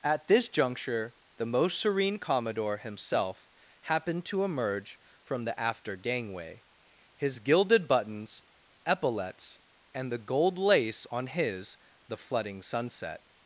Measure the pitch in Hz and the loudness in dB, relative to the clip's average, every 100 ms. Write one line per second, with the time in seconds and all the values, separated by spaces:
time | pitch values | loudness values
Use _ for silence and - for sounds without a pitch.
0 | 147 156 - 220 233 - 131 127 - 117 | 2 0 6 6 6 2 2 0 -2 -2
1 | 113 _ _ - 113 123 175 - 214 196 | -4 _ _ -4 0 4 4 2 2 2
2 | 196 208 - 131 113 110 107 104 113 101 | 0 -2 0 0 0 -2 -2 -4 -6 -6
3 | - 117 95 92 - - - - - 160 | 0 0 0 -6 -18 -20 -20 -18 -2 0
4 | 170 170 175 196 196 147 110 101 101 - | 0 -4 -2 -2 0 0 0 -2 -6 -18
5 | - - - 127 113 - 113 113 - 95 | -20 -20 -6 -4 -4 -2 -2 -2 -8 -6
6 | 113 123 110 92 82 87 _ _ _ - | -2 -2 -4 -8 -10 -14 _ _ _ -20
7 | - - 143 127 107 165 196 226 156 127 | -20 -4 -2 -2 4 4 6 4 4 2
8 | 107 107 110 - - _ _ _ 160 190 | 2 -8 -8 -10 -12 _ _ _ -2 0
9 | 143 110 92 - - - _ _ _ 131 | 0 -2 -4 -8 -10 -10 _ _ _ -8
10 | 131 120 104 135 180 180 196 185 113 110 | -4 -6 -2 2 2 2 4 6 4 -4
11 | - 120 127 156 135 95 98 - - - | -4 -6 -4 -2 -2 -2 -8 -12 -18 -20
12 | - 110 - 123 104 98 - 120 120 - | -12 -10 -2 -2 -2 -8 -6 -4 -4 -6
13 | 82 78 _ _ | -8 -10 _ _